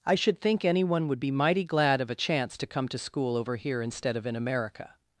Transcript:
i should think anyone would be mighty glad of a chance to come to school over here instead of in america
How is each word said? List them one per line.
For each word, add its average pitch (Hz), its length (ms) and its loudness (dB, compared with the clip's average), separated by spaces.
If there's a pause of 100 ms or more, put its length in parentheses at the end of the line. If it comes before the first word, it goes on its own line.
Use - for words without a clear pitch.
i 185 120 4
should 185 260 0
think 214 240 2
anyone 175 420 2
would 135 120 -2
be 139 100 -2
mighty 156 340 2
glad 147 380 4
of 117 80 -4
a 120 60 -4
chance 139 420 -2
to 139 100 -6
come 135 200 -4
to 123 100 -6
school 123 400 -2
over 117 200 -2
here 123 260 -4
instead 117 340 -4
of 107 80 -6
in 120 100 -4
america 120 600 -4 (240)